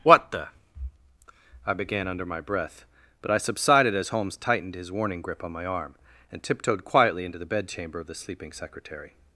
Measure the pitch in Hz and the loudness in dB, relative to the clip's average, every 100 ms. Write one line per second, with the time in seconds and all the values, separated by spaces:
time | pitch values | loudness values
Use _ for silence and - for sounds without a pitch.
0 | 151 165 - 90 76 - _ - - _ | 10 10 8 -8 -8 -16 _ -12 -12 _
1 | _ _ - _ - - - 95 98 104 | _ _ -20 _ -20 -8 -4 -4 -2 -2
2 | 92 90 90 82 80 98 78 - - _ | -2 -4 -6 -8 -4 -2 -4 -10 -20 _
3 | _ _ - 104 - 104 - 139 123 98 | _ _ 0 2 2 0 6 6 6 0
4 | 92 117 98 - - 117 90 90 87 98 | -2 -2 -2 -4 -2 -2 -2 -10 -8 -4
5 | 107 87 82 82 85 82 90 92 71 - | -2 -4 -8 -8 -8 -6 -6 -6 -8 -16
6 | - - _ - - - - 101 - 139 | -20 -20 _ -14 -6 -2 -2 -4 0 4
7 | 117 87 90 85 85 107 95 - 82 85 | 4 2 -8 -10 -4 -4 -4 -10 -10 -10
8 | 80 80 - 87 78 - 78 - - 76 | -10 -12 -12 -12 -12 -12 -14 -14 -14 -16
9 | 76 _ _ | -16 _ _